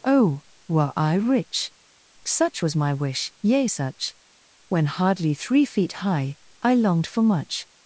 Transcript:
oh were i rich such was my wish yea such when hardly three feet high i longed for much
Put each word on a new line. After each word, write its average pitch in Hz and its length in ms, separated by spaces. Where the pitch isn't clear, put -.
oh 220 400
were 151 280
i 156 200
rich 226 560
such - 400
was 156 140
my 147 180
wish 139 480
yea 254 260
such - 500
when 165 160
hardly 180 480
three 269 320
feet 185 280
high 143 440
i 247 140
longed 185 320
for - 160
much 196 440